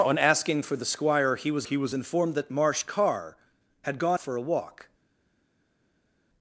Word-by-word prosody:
On 140 +3 +3
asking 155 0 +4
for 140 - -3
the 125 -2 -8
Squire 145 0 +2
he 150 - -3
was 145 -6 -3
he 140 +4 -2
was 135 -1 -2
informed 165 +5 -1
that 145 -3 -3
Marsh 145 -1 +2
Carr 205 0 -1 0.5
had - - -4
gone 175 +1 +1
for 135 -7 -7
a 120 - -3
walk. - - -4
145 Hz, 170 wpm, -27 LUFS, 135-155 Hz, 0.5 s, asking